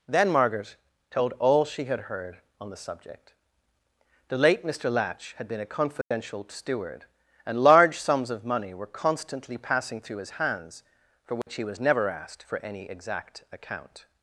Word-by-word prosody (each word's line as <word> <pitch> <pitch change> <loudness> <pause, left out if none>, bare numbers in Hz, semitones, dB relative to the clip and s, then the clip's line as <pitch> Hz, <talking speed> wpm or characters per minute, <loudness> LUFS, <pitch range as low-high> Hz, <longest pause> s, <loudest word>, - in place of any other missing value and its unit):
Then 200 - +4
Margaret 120 - +2 0.3
told 125 -1 0
all 145 +4 +6
she 150 -1 -7
had 135 - -3
heard 90 -1 -9 0.2
on - - -12
the - - -14
subject. - - -13 1.0
The 130 - -2
late 155 +5 +5
Mister 155 -2 -3
Latch 120 0 -3
had 120 - -9
been 115 0 -6
a 105 - -6
confidential 120 -9 -4
steward, - - -7 0.4
and 120 +2 -2
large 160 +3 +10
sums 135 -7 +1
of 115 -2 -7
money 120 -6 -3
were 100 +3 -10
constantly 140 -1 -3
passing 130 -1 -2
through 110 -1 -11
his 95 -1 -10
hands - - -4 0.4
for 120 - -5
which 120 - -8
he 120 - -5
was 105 0 -8
never 145 +4 +3
asked - - -11
for - - -6
any 100 -2 -11
exact 90 -2 -9
account. - - -12
125 Hz, 170 wpm, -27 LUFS, 110-145 Hz, 1.0 s, large